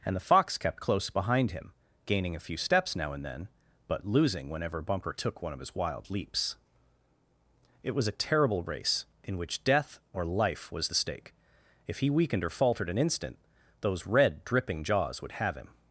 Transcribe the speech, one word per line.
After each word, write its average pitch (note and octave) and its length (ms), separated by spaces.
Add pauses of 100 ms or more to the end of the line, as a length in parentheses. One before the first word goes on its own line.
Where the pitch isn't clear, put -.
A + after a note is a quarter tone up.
And F#2+ 100
the F#2 120
fox - 300
kept - 240
close G2+ 320
behind A2+ 400
him, - 220 (320)
gaining F#2 300
a - 100
few E2+ 120
steps - 380
now D2+ 180
and C#2+ 120
then, C#2+ 240 (380)
but - 180
losing G2+ 440
whenever E2 320
Bumper F2 320
took - 300
one D#2+ 100
of C2+ 60
his B1+ 160
wild D#2+ 340
leaps. - 460 (1300)
It A#2+ 120
was G#2+ 120
a - 160
terrible B2 400
race, - 420 (200)
in G2 120
which - 280
death C#3+ 340 (140)
or F2+ 120
life F2+ 460
was D#2+ 180
the - 80
stake. - 380 (540)
If - 120
he C#3 120
weakened C#3+ 320
or F2 60
faltered G2+ 400
an F2+ 80
instant, B2+ 420 (420)
those F#2+ 260
red, G#2 380
dripping G2 380
jaws F2 380
would - 120
have F#2+ 220
him. B1+ 140 (220)